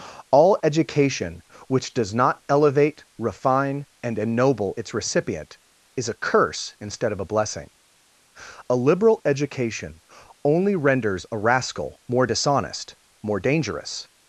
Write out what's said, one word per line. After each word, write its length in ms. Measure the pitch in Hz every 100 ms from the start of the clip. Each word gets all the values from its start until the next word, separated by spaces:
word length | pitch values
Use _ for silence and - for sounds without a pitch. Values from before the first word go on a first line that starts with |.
| - - -
All 260 | 135 175 214
education 800 | 160 151 156 147 139 - 87 87 _ - -
which 260 | 131 -
does 180 | - 101
not 300 | 113 135 - -
elevate, 560 | 143 151 139 147 - - -
refine, 680 | 113 - 135 131 139 139 143 _
and 160 | 120 110
ennoble 560 | 107 117 131 110 98 101
its 160 | 110
recipient 680 | 113 - 180 170 85 76 - _ _ _ -
is 100 | 110
a 60 |
curse 640 | - - 220 107 - - -
instead 320 | 104 - 117
of 80 | 98
a 60 |
blessing. 460 | 92 107 107 - 71 _ _ _ _ _ _ - - - -
A 80 | 127
liberal 440 | 127 180 226 220
education 760 | 143 139 143 - 117 - 80 80 _ - - -
only 320 | 147 165 196 190
renders 500 | 139 131 107 92 -
a 40 | 113
rascal 640 | 107 127 - - 69 - -
more 200 | 123
dishonest, 720 | 123 107 147 139 80 - - - _ _
more 180 | 104 101
dangerous. 680 | 120 160 113 73 - - - _